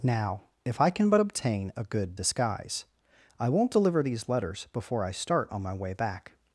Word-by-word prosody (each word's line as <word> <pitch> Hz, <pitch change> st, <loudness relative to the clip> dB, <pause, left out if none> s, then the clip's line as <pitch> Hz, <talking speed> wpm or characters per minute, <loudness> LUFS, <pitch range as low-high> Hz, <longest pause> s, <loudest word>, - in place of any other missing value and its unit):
Now, 105 Hz, -5 st, 0 dB, 0.2 s
if 120 Hz, -2 st, -3 dB
I -, -, +8 dB
can 210 Hz, +3 st, +3 dB
but 210 Hz, 0 st, +8 dB
obtain 110 Hz, -, 0 dB
a 120 Hz, -, -5 dB
good 100 Hz, -3 st, -4 dB
disguise 95 Hz, -2 st, -1 dB, 0.5 s
I 120 Hz, +1 st, +1 dB
won't 230 Hz, -, +3 dB
deliver 185 Hz, -8 st, +5 dB
these 120 Hz, -4 st, -4 dB
letters 125 Hz, -5 st, -2 dB
before 120 Hz, -2 st, -3 dB
I 90 Hz, -, -4 dB
start 165 Hz, -, 0 dB
on 105 Hz, -2 st, -5 dB
my 95 Hz, 0 st, -5 dB
way 95 Hz, -1 st, -6 dB
back." 100 Hz, -1 st, -5 dB
115 Hz, 190 wpm, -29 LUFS, 95-155 Hz, 0.5 s, I